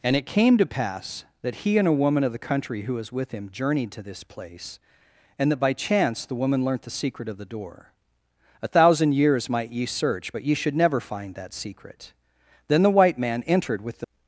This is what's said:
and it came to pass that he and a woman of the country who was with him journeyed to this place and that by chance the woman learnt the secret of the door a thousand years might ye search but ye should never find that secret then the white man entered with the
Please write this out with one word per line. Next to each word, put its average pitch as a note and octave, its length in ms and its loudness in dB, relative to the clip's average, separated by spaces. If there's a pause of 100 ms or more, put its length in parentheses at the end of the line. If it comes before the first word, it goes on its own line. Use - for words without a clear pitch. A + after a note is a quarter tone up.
and B2+ 120 2
it C#3 100 0
came A#3+ 320 4
to G#3 80 4
pass G2 600 -8 (160)
that B2 160 -6
he G#3 200 0
and G3+ 100 4
a D#3+ 60 4
woman C#3+ 300 2
of B2+ 80 -2
the A2+ 80 -10
country C3+ 440 -4
who B2 120 -4
was A2 160 -10
with B2+ 200 -6
him G2+ 200 -10
journeyed C3 420 -4
to A2+ 80 -12
this G2 220 -14
place - 560 -16 (580)
and C#3+ 140 2
that D3 60 0
by C3+ 160 2
chance D#3 520 0
the C3 100 -6
woman C3 300 0
learnt C3 180 -2
the - 60 -14
secret A#2+ 400 -6
of G2+ 80 -10
the G#2 80 -12
door F#2+ 480 -14 (680)
a A2+ 60 -6
thousand D#3+ 460 6
years C#3 360 2
might A#2 220 -2
ye A#2+ 140 -4
search A#2 480 -4
but A#2 120 -8
ye C#3+ 120 2
should C#3+ 200 -2
never D#3 260 2
find G2+ 340 -10
that F#2 180 -12
secret - 600 -14 (540)
then D#3 160 4
the G3+ 80 6
white F#3 280 6
man A#2+ 240 -2
entered D#3 380 2
with A#2 180 -8
the - 100 -10 (180)